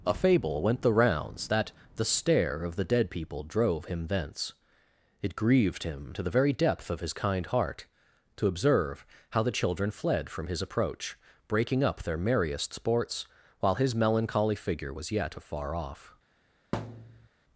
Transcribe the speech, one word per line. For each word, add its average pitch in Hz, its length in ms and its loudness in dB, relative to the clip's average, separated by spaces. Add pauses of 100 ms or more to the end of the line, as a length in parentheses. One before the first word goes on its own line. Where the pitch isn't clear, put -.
A 90 100 4
fable 90 480 2
went 117 180 2
the 117 120 4
rounds 82 560 2
that 107 220 0 (240)
the 110 100 0
stare 85 580 2
of 87 120 -6
the 95 80 -2
dead 117 280 2
people 76 320 -6
drove 90 420 0
him 85 220 -4
thence. 87 460 -4 (680)
It 98 140 -4
grieved 110 480 4
him 71 320 -6
to 95 100 -6
the 87 60 0
very 135 240 4
depth 135 360 0
of 87 120 -2
his 85 100 -4
kind 95 340 0
heart - 400 -2 (520)
to 104 100 2
observe 90 580 0 (260)
how 110 120 2
the 117 80 0
children 101 400 0
fled 104 380 -2
from 80 180 -8
his 85 140 -4
approach, - 560 -4 (320)
breaking 117 340 2
up - 200 -2
their 82 140 -2
merriest 87 560 0
sports - 540 -2 (320)
while 95 160 4
his 127 180 2
melancholy 110 640 4
figure 76 380 -4
was 78 180 -8
yet 101 260 -2
afar 73 380 -6
off. 73 400 -8 (1400)